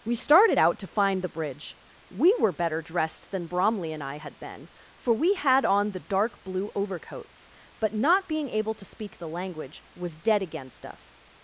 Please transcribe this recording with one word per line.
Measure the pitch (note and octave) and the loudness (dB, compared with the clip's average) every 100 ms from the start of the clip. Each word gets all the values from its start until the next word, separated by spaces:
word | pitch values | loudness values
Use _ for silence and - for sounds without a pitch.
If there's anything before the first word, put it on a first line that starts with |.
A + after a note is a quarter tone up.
We | A3 | -2
started | A#3+ - D#4 A4 A#3 | -2 6 6 6 6
out | E3 - | 4 2
to | F#3+ | -4
find | - G3 F#3+ | 0 2 2
the | E3+ | -2
bridge. | D#3+ D3+ C#3 - - - - - | -4 -6 -6 -14 -16 -20 -20 -14
We | F3+ E4 A#4 | 2 4 4
were | A3 | 2
better | E3+ E3+ D#3 | 2 0 0
dressed | D#3 E3+ D#3+ - - | -2 -2 -2 -4 -6
than | F#3+ E3+ | -6 -2
Bromley | F3 G3 A3 E3 | 2 2 0 -4
and | D#3 | -6
I | C#3 | -6
had | D3 D3+ - | -8 -10 -10
been, | C#3 F#2 D3+ - - | -10 -10 -14 -20 -20
for | - - | -6 0
we | A3 E4+ | 2 2
had | G4+ C#4+ C4 | 2 4 4
on | - G3+ G#3 | 4 2 2
the | F3+ | -4
dark | - F#3+ A3+ - | -2 0 0 -2
blue | G3 F#3 G3+ | -6 -4 -2
overcoats, | G3+ G3+ F3 - C3+ - - - - - - | -2 -2 -4 -6 -10 -10 -16 -18 -20 -20 -4
but | A3 | -2
not | G#3 C4+ F#4+ - | 2 2 2 2
being | D#4 D4 | -4 -2
able | G#3+ G#3+ | -2 -2
to | G#3+ | -4
speak | - - G#3 - | -8 -8 -10 -8
the | E3 | -6
language | E3 F#3+ D#3 C3+ - - | -4 -6 -6 -10 -12 -20
was | F3 F3 D#3 | -8 -6 -2
dead | A3 G#3 | 2 2
against | F3+ D#3 C3 - | 0 -6 -8 -12
us. | - - - - - - | -12 -12 -16 -18 -20 -20